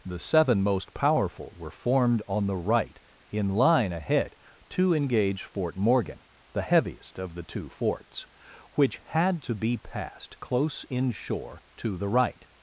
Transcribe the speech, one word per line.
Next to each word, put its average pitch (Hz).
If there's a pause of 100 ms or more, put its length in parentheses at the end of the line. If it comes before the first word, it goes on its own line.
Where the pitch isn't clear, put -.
The 90
seven 127
most 98
powerful 131
were 82
formed 123
on 101
the 98
right, 95 (300)
in 104
line 113
ahead, 101 (340)
to 185
engage 113
Fort 90
Morgan, 101 (320)
the 101
heaviest 113
of 90
the 87
two 82
forts, - (480)
which -
had 170
to 113
be 113
passed -
close -
inshore 107 (140)
to 104
the 101
right. 120 (160)